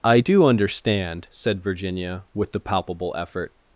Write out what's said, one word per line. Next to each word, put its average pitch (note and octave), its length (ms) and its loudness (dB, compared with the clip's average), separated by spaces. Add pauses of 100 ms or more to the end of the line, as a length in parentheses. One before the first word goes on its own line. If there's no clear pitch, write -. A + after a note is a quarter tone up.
"I A#2 160 6
do F3+ 280 6
understand," G2+ 880 0
said G2 320 -4
Virginia, F#2 600 -6 (120)
with G#2 180 -4
the G#2 60 -4
palpable F2+ 580 -4
effort. F2 360 -8 (220)